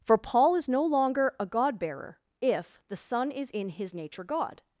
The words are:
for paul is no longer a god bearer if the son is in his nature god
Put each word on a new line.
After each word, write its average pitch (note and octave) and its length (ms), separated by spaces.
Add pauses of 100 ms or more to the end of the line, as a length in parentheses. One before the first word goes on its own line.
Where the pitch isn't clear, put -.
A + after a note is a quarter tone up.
for A3+ 140
paul C4+ 380
is F4 120
no B3+ 160
longer C4+ 560
a G3+ 60
god A#3 320
bearer D3+ 400 (240)
if G3+ 380 (100)
the G#3 60
son B3+ 360
is C4+ 200
in G3 180
his F#3 240
nature E3+ 300
god F#3 380 (180)